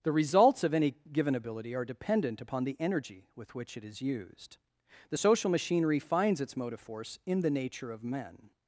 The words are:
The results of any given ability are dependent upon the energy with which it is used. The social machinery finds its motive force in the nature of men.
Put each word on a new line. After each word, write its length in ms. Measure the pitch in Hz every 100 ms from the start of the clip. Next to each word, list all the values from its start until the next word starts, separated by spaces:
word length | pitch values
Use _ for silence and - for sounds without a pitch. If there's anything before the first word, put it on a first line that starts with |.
The 80 | 165
results 520 | 151 147 180 247 -
of 100 | 165
any 220 | 156 147 - -
given 240 | 147 143
ability 400 | 131 113 113 117
are 100 | 123
dependent 560 | 123 120 - 220 139 110
upon 220 | 120 131
the 120 | 127 -
energy 480 | 165 180 - 95 _
with 180 | - 110
which 240 | 123 117 120
it 60 |
is 180 | 107 104
used. 560 | 131 123 90 - - - _ _ _ - -
The 60 |
social 360 | 151 202 226 202
machinery 480 | 170 - 175 160 147
finds 420 | - 170 214 160
its 140 | 135
motive 240 | 127 120 113
force 400 | - 110 113 - -
in 140 | 185
the 100 | 165
nature 400 | 143 127 - 123
of 140 | 113
men. 460 | 117 135 98 85 104 _